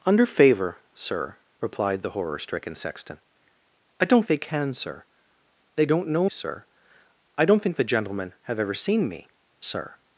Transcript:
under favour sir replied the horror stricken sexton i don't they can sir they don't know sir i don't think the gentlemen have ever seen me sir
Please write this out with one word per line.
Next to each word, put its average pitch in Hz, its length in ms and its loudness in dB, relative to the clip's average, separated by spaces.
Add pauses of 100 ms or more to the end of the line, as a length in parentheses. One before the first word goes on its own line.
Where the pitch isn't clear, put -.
under 208 200 6
favour 107 540 4 (160)
sir - 420 -8 (220)
replied 98 420 -4
the 98 100 -6
horror 85 280 -6
stricken - 360 -8
sexton - 440 -12 (800)
i 185 60 4
don't 220 220 6
they 156 100 2
can 143 380 -4
sir - 300 -10 (720)
they 156 80 4
don't 156 240 0
know 175 200 0
sir - 360 -8 (720)
i 151 80 4
don't 202 160 6
think 175 160 -4
the 127 80 0
gentlemen 101 500 -2 (100)
have 113 140 -4
ever 101 160 -2
seen 196 340 0
me 80 220 -12 (300)
sir - 380 -8 (180)